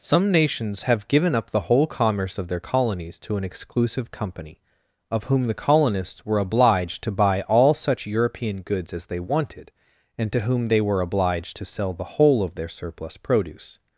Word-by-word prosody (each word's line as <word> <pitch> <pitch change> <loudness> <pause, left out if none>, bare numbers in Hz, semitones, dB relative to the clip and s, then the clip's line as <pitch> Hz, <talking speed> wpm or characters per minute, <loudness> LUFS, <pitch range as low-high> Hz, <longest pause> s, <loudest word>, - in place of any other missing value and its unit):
Some 195 +4 +3
nations 115 - +1
have 115 -5 +1
given 150 +1 +3
up 115 - -2
the 110 - -1
whole 130 +5 +6
commerce 105 -9 -1
of 90 - -5
their 90 0 -3
colonies 95 -7 -2
to 105 -2 -4
an 100 - -4
exclusive 120 +6 -3
company, 85 -7 -9 0.5
of 115 -1 -2
whom 135 -2 +2
the 110 - -1
colonists 120 - +1
were 105 -1 +1
obliged 100 -3 +2
to 110 - -2
buy 100 -1 +2
all 130 +7 +5
such 135 -8 -2
European 110 -2 -2
goods 95 -4 -4
as 85 0 -8
they 90 - -6
wanted, 145 - -4 0.5
and 110 -2 -3
to 125 - +1
whom 120 +2 0
they 110 -1 +4
were 100 -3 +1
obliged 90 -1 -1
to 100 - -9
sell 100 -1 -4
the 90 0 -10
whole 145 -8 +5
of 90 - -5
their 80 +1 -7
surplus 85 -1 -10
produce. - - -2
105 Hz, 190 wpm, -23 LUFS, 95-125 Hz, 0.5 s, whole